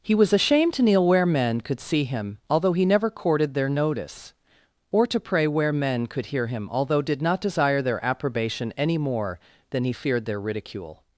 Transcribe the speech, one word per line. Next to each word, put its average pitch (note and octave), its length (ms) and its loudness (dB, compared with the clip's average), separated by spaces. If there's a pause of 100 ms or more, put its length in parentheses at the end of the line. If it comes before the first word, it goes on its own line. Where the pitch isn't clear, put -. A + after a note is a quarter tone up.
He G#3+ 120 2
was G#3 180 6
ashamed D4+ 420 4
to B3+ 80 2
kneel G3 240 4
where F3+ 180 4
men B2 360 2
could B2+ 180 -6
see D3+ 260 -2
him, G#2+ 440 -6
although E3 240 2
he F#3 120 2
never G3+ 260 2
courted D3+ 420 0
their C3+ 160 0
notice; C#3+ 640 -4 (580)
or A3 160 4
to A#3 120 -2
pray D#3+ 280 0
where D3+ 260 0
men C3 340 0
could B2+ 200 -6
hear B2 200 -2
him, A2+ 240 -6
although C#3 300 0
did C#3 200 -4
not E3+ 200 0
desire C#3+ 400 0
their B2 220 -2
approbation A#2 760 -4
any D#3+ 200 0
more A2+ 420 -4 (320)
than B2 140 -2
he B2+ 80 -2
feared A#2+ 320 -2
their G#2 160 -6
ridicule. G2+ 600 -8 (140)